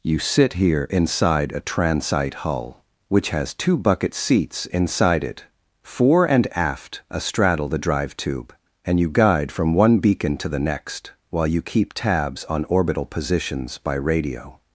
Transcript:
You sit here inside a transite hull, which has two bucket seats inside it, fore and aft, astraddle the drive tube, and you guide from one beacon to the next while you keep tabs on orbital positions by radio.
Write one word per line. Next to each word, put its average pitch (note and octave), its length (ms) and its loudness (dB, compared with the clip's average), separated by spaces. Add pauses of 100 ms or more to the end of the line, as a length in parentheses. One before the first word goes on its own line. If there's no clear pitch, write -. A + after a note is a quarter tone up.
You D#2+ 140 0
sit - 360 2
here E2 360 2
inside D#2+ 600 2
a D2 100 -6
transite D2+ 720 -2
hull, B1+ 480 -6 (280)
which G2 200 2
has D2 240 -4
two F3+ 240 0
bucket G2 360 0
seats - 540 -2
inside F2 560 0
it, A#1+ 200 -10 (400)
fore D#3 420 4
and B2+ 300 2
aft, D#2 460 -4 (100)
astraddle E2+ 580 0
the D2+ 80 -2
drive C#2+ 400 -2
tube, B1+ 360 -8 (300)
and F2+ 160 0
you E2+ 100 2
guide D#2+ 420 2
from E2 240 0
one G#2+ 240 6
beacon E2+ 380 2
to - 120 -8
the D2 100 -2
next - 520 -6 (180)
while E2 160 0
you E2 160 2
keep - 320 -2
tabs D2+ 520 -2
on D2+ 200 -2
orbital E2 400 0
positions C#2 720 -4
by D2 160 -4
radio. C#2 640 -4 (180)